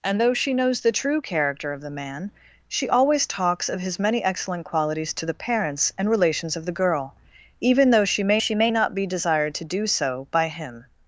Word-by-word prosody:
And 195 +2 0
though 240 +2 +4
she 260 +2 0
knows 255 -1 +1
the 230 - +3
true 285 +7 0
character 145 - -2
of 140 - -12
the 145 - -9
man, 140 +7 -9 0.4
she - - -1
always 280 +3 +4
talks 180 -2 -1
of 185 - -5
his 185 0 -5
many 220 +4 +1
excellent 180 -2 -2
qualities 155 0 -2
to 165 - -6
the 165 - -3
parents 165 -9 0
and 195 +2 0
relations 170 -7 +1
of 165 - -7
the 180 - -4
girl, 165 -7 -1 0.5
even 255 +2 +5
though 215 -4 +5
she 200 +1 +1
may 210 +2 +3
she 220 0 0
may 225 +2 +3
not 225 -2 +1
be 195 0 -2
desired 160 -5 0
to 165 - -5
do 190 +7 -3
so 135 -8 -1
by 165 0 +2
him. 150 -7 -11
185 Hz, 215 wpm, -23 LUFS, 155-220 Hz, 0.5 s, even